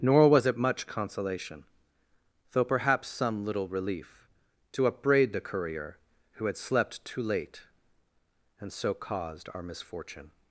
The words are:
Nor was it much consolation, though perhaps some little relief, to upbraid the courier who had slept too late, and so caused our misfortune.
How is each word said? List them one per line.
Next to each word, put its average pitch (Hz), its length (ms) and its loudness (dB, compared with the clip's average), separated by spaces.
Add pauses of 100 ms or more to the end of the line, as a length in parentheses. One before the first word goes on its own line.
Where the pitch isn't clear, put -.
Nor 143 260 8
was 135 180 6
it 120 100 0
much 123 300 -2
consolation, 95 760 -6 (880)
though 127 100 4
perhaps 127 440 0
some 110 380 -2
little 101 220 -2
relief, 92 640 -6 (400)
to 131 160 2
upbraid 135 440 4
the 98 100 -4
courier 80 580 -6 (340)
who 113 120 -6
had 101 120 -2
slept - 480 -2
too - 160 -8
late, 101 400 -4 (960)
and 101 140 -12
so 104 220 -4
caused 82 580 -8
our 92 80 -10
misfortune. 82 720 -12 (180)